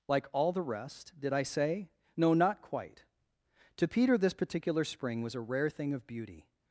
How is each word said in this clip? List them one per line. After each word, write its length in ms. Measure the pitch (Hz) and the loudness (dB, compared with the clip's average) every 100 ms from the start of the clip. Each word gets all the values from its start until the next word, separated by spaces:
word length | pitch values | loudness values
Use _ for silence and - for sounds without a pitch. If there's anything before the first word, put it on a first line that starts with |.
| - | 0
Like 200 | 139 - | -2 0
all 200 | 139 165 | -2 0
the 100 | 180 | -2
rest, 520 | 156 104 131 - - 156 | -4 -6 -8 -14 -20 -8
did 140 | 139 | -2
I 100 | 139 | -2
say? 460 | 135 - 147 185 190 _ _ - | 0 0 0 -2 -6 _ _ 2
No, 160 | 165 | 4
not 280 | 165 180 208 | 6 4 2
quite. 440 | - 131 92 - _ _ _ _ _ _ _ - | -6 -8 -8 -16 _ _ _ _ _ _ _ -4
To 100 | 165 | 0
Peter 300 | 226 254 240 | 4 4 4
this 160 | 185 | 2
particular 500 | - 170 170 170 160 | 0 -4 -2 0 0
spring 380 | 151 - 127 117 | -2 -4 -4 -2
was 140 | 117 | -4
a 60 | 123 | -6
rare 280 | 113 131 151 | -4 -2 -2
thing 260 | - 143 | -2 -4
of 140 | 139 - | -4 -6
beauty. 420 | 117 107 82 _ _ _ | -10 -10 -14 _ _ _